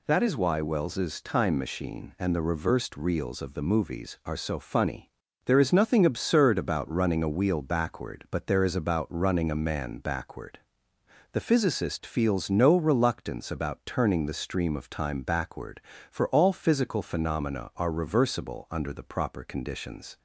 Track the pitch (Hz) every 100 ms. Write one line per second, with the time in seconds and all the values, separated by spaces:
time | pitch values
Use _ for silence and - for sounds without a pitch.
0 | - 160 233 139 90 78 78 76 85 98
1 | 87 - - 131 104 71 65 - 65 55
2 | 52 - 92 85 80 80 87 127 - 69
3 | 82 85 64 64 71 73 76 107 87 60
4 | 57 - - 78 - 80 - 123 95 55
5 | - _ _ _ - 135 135 180 220 233
6 | 170 117 - 160 135 95 73 78 62 82
7 | 90 80 80 78 98 82 69 85 80 -
8 | 57 50 - 87 - 95 95 87 80 82
9 | 73 85 95 90 82 78 78 78 62 57
10 | 73 67 - - 50 - _ _ _ _
11 | _ - _ - - 240 208 - 80 -
12 | - - 113 98 - 98 131 180 156 131
13 | 120 - - 62 - 73 78 71 - -
14 | 113 87 76 78 - 95 85 71 - -
15 | 76 69 71 85 80 - 53 - - -
16 | - - - 139 185 180 - 139 123 107
17 | - 80 80 78 71 67 55 - 87 80
18 | 78 110 131 - 65 57 - 80 71 -
19 | - - 73 69 - 69 64 65 65 52
20 | - -